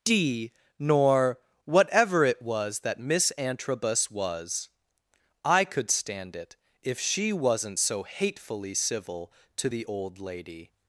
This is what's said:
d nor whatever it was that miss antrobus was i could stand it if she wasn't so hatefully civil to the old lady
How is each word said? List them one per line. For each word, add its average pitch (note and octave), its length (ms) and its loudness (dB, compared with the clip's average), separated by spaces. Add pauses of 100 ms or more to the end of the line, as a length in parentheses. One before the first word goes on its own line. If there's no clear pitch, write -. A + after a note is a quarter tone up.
d C3+ 480 0 (280)
nor C3+ 600 4 (260)
whatever F#3+ 600 4
it B2 160 0
was G#2+ 380 -4
that A2 200 -4
miss C#3 320 0
antrobus B2+ 760 -2
was F2+ 600 -6 (760)
i F3+ 180 4
could C#3 280 -2
stand F#2+ 440 -4
it E2+ 200 -12 (260)
if B2+ 180 -4
she G#3+ 320 -2
wasn't A2+ 480 4
so G2+ 280 0
hatefully G#2 720 -4
civil F2+ 580 -4 (240)
to C3+ 120 -2
the A#2 180 -4
old F#2+ 340 -6
lady F2 520 -12 (180)